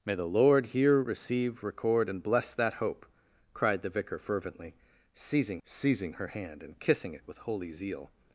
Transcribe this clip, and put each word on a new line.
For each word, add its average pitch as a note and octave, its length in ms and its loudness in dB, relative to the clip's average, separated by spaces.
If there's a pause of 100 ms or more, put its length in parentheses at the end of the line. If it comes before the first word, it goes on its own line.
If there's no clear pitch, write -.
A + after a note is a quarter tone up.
"May G#2 120 0
the F2 120 -2
Lord B2 400 6
hear, C#3 340 4
receive, B2 640 -2
record, A2+ 440 0
and F#2+ 140 -6
bless A#2 320 0
that A#2 200 0
hope!" - 300 -4 (480)
cried G#2 300 2
the G2+ 60 -4
vicar F2+ 280 -4
fervently, F2 600 -6 (360)
seizing G#2+ 500 -2
seizing F#2+ 500 -2
her F#2+ 140 -6
hand E2 340 -10
and D2+ 200 -16
kissing G2+ 320 2
it - 120 -16
with - 120 -14
holy F#2+ 340 -6
zeal. D#2+ 400 -8 (240)